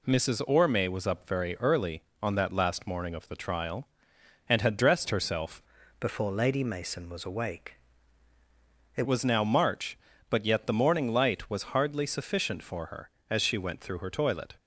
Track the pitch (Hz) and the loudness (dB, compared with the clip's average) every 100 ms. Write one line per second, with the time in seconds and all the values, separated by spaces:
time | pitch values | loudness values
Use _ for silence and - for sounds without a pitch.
0 | - 131 - 113 - 147 170 107 92 92 | 2 2 2 -2 2 4 6 4 2 0
1 | 95 90 - 92 87 87 127 147 90 80 | -2 -4 -2 -2 -2 0 2 2 0 -4
2 | _ _ 104 101 92 95 90 - - 90 | _ _ -2 0 0 2 2 0 -6 -4
3 | 87 82 - 90 - 87 82 95 - _ | -4 -8 -10 -10 -4 -4 -2 -6 -10 _
4 | _ _ - _ _ 117 117 104 127 175 | _ _ -20 _ _ 4 4 6 4 4
5 | - 101 - 85 80 - _ _ - _ | 0 -2 0 -4 -4 -10 _ _ -20 _
6 | 104 - 104 98 127 135 123 92 90 - | -6 -2 -2 0 0 0 -2 -4 -8 -10
7 | 87 87 92 101 113 87 - - _ _ | -10 -10 -6 -4 -6 -6 -16 -20 _ _
8 | _ _ _ _ _ _ _ _ _ - | _ _ _ _ _ _ _ _ _ -4
9 | 127 123 127 113 107 135 156 90 - - | 0 2 4 4 4 4 2 0 -10 -12
10 | _ _ _ 113 107 110 - 110 139 170 | _ _ _ 0 2 0 2 2 2 2
11 | 127 117 131 95 - 101 - 131 147 147 | 0 2 2 0 -6 -8 -2 -2 0 -2
12 | 143 - - 196 - 90 - 87 80 - | -4 -6 -4 -4 -4 -6 -8 -8 -8 -12
13 | - _ _ 107 - 107 90 - - 90 | -16 _ _ -2 0 -2 -4 -6 -8 -8
14 | 92 - 147 92 - - | -6 -2 0 -2 -8 -16